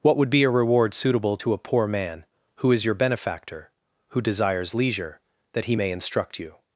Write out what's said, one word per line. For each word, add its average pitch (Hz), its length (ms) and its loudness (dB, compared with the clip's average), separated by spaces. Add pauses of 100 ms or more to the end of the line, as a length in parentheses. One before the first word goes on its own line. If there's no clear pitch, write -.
What 151 140 6
would 139 140 2
be 143 100 4
a 135 80 4
reward 120 460 2
suitable 107 420 0
to 113 180 -2
a 98 60 -2
poor 117 260 0
man 92 400 -4 (320)
who 127 140 0
is 110 140 2
your 110 100 0
benefactor, 95 760 -4 (400)
who 127 100 -2
desires 98 520 0
leisure 107 460 -4 (340)
that 113 120 -4
he 117 100 0
may 101 180 0
instruct - 480 -4
you? 80 180 -12 (200)